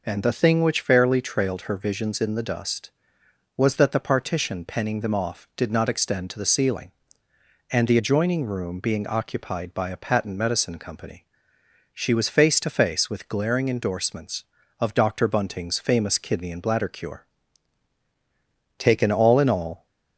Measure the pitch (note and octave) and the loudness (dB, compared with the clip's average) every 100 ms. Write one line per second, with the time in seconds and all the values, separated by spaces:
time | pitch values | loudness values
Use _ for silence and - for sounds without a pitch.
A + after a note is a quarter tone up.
0 | - G2+ A#2+ - E3 E3 E3 - - B2+ | -4 0 -2 4 4 4 2 0 4 6
1 | B2+ B2+ - - G2 F#2 - G2 G#2 G2 | 6 2 0 -2 0 -2 -4 -4 -2 -2
2 | A2 G#2 G#2+ A2 A2+ F2 F#2+ - - _ | -4 -2 -2 -2 -4 -6 -6 -10 -12 _
3 | _ _ _ _ _ - C3+ - C#3+ C#3 | _ _ _ _ _ 2 2 4 2 2
4 | - C3 - D#3+ - F#2 E2+ - G#2+ G#2+ | 0 -2 0 -4 -4 -6 -6 -4 -2 -2
5 | G#2+ G#2 F2 - _ - A#2+ A2+ A2+ A#2 | -2 -2 -2 -6 _ -4 0 2 0 -2
6 | - F#2+ F2+ G#2+ G2 - C3 G#2 - _ | -4 -4 -4 -6 -2 2 0 -2 -10 _
7 | _ _ _ _ _ _ _ B2 A#2 A#2 | _ _ _ _ _ _ _ 2 4 4
8 | G#2+ C#3 F3+ E3+ A#2 F#2+ F2 F2+ A2+ G#2+ | 4 2 2 -2 -2 -4 -4 -4 -2 -2
9 | G#2 A2 - A#2+ - F2+ F2+ F#2 F#2 F2+ | -2 -4 -4 -8 -6 -6 -6 -6 -6 -8
10 | - B2 G#2+ F#2+ A#2 A#2 - E2 - D#2 | 0 0 0 -4 -2 -2 -4 -8 -12 -14
11 | D#2+ - _ _ _ _ _ _ _ - | -14 -16 _ _ _ _ _ _ _ -8
12 | - A2+ - - D#3 - D3 - G2+ D#2 | 0 0 2 4 4 2 -2 0 0 0
13 | - G2+ - G#2 G#2+ B2 C3 B2 G#2+ F#2 | -4 -6 -6 -4 0 0 -2 -2 -4 -4
14 | - F2 E2+ - _ _ _ _ A2+ - | -8 -10 -12 -14 _ _ _ _ -2 2
15 | G#2+ - A2+ G#2+ G2 - F2 - - A#2+ | 0 2 0 0 -2 -6 -6 -4 0 2
16 | G2+ - - G2 F2 E2+ A2 A2+ G2+ - | 2 -4 -2 -4 -4 -6 -2 -2 -4 -6
17 | D2+ - _ _ _ _ _ _ _ _ | -12 -12 _ _ _ _ _ _ _ _
18 | _ _ _ _ _ _ _ _ A#2+ A2+ | _ _ _ _ _ _ _ _ 2 4
19 | G#2 G2+ A2+ B2+ C#3 F#2+ E2 E2 _ _ | 2 4 4 6 4 0 -4 -10 _ _
20 | _ | _